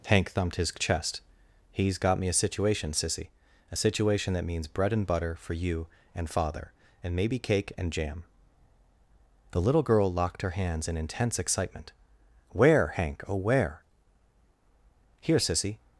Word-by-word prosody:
Hank 100 -5 +4
thumped 90 -3 -2
his 85 -3 0
chest. - - -1 0.5
"He's 95 -1 0
got 95 0 +2
me 95 - -2
a 90 - -1
situation, 100 -4 +2
sissy, 80 +1 -1 0.4
a - - -6
situation 105 -3 +2
that 90 -1 -2
means 85 -2 -5
bread 95 +6 -1
and 105 -4 +1
butter 85 -1 -1
for 85 - -9
you 85 -1 -3 0.3
and 85 -2 -6
father, 80 -3 -3 0.3
and 90 0 -4
maybe 115 +7 0
cake 100 -3 0
and 85 -4 -4
jam." 80 +2 -5 1.3
The 90 - 0
little 160 - +4
girl 105 -7 +4
locked 90 +2 -2
her 95 - -1
hands 85 -3 -3
in 85 - -3
intense 100 +9 -2
excitement. - - -2 0.6
"Where, - - +7
Hank, 70 -1 -4
oh, 100 - -2
where?" 110 - +1 1.4
"Here, - - +4
sissy." 105 +2 +1
90 Hz, 155 wpm, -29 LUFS, 85-100 Hz, 1.4 s, Where